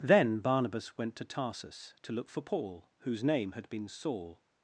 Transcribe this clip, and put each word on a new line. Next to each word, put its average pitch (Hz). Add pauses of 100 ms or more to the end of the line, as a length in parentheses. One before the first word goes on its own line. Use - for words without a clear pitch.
Then 131
Barnabas 120
went 113
to -
Tarsus -
to -
look 117
for -
Paul, 107 (100)
whose 113
name 123
had 113
been 107
Saul. 90 (240)